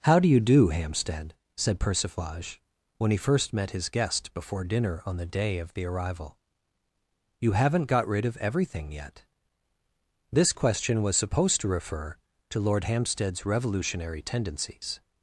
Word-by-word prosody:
"How 160 +2 +9
do 180 +1 +6
you 135 -6 +8
do, 125 0 +7
Hampstead," 80 0 -4 0.2
said 100 -4 0
Persiflage 90 -3 -3 0.4
when 110 -1 +1
he 105 - +3
first 140 +6 +2
met 100 -3 -2
his 90 -2 -4
guest - - -1
before 100 -2 -7
dinner 95 -3 -2
on 95 -2 -5
the 85 - -6
day 95 +1 -2
of 85 +1 -11
the 90 - -5
arrival. 90 -3 -6 1.0
"You 115 -1 +2
haven't 145 - +3
got 125 -3 +2
rid 105 +2 -1
of 120 - -3
everything 105 - -3
yet?" 75 -2 -14 1.1
This - - +5
question 110 -3 +1
was 95 -4 +2
supposed 165 - +3
to - - -2
refer 80 -3 -5 0.3
to 115 - -3
Lord 105 -2 +1
Hampstead's 105 -4 -2
revolutionary 95 -7 -2
tendencies. 100 - -5
100 Hz, 155 wpm, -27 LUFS, 85-115 Hz, 1.1 s, How